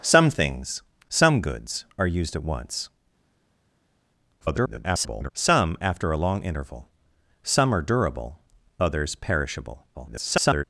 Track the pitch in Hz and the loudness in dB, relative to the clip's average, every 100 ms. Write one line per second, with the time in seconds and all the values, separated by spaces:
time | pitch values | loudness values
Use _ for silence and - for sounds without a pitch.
0 | - 165 160 - 76 64 - - _ _ | 6 6 6 2 -2 -2 -10 -14 _ _
1 | _ - 165 139 76 - - - - - | _ 4 4 4 0 -6 -8 -12 -12 -2
2 | 90 87 80 80 76 67 60 - - _ | 0 0 -2 -4 -4 -6 -6 -10 -12 _
3 | _ _ _ _ _ _ _ _ _ _ | _ _ _ _ _ _ _ _ _ _
4 | _ _ _ _ - 73 127 - - 113 | _ _ _ _ -4 0 -2 -2 -2 -2
5 | - 107 - - - 165 85 85 95 92 | -2 -6 -8 -2 2 4 4 0 -4 -2
6 | 85 78 87 98 92 73 71 60 - _ | -2 0 0 -2 -4 -6 -8 -14 -18 _
7 | _ _ _ _ - - 135 98 76 123 | _ _ _ _ -2 2 4 2 2 0
8 | 87 64 58 73 _ _ _ - 87 76 | 0 -2 -12 -14 _ _ _ -2 0 2
9 | 73 - - 82 69 - 60 57 _ - | -2 -6 -2 0 0 -6 -12 -16 _ -16
10 | 67 - - - - 147 | -12 -10 -2 0 2 2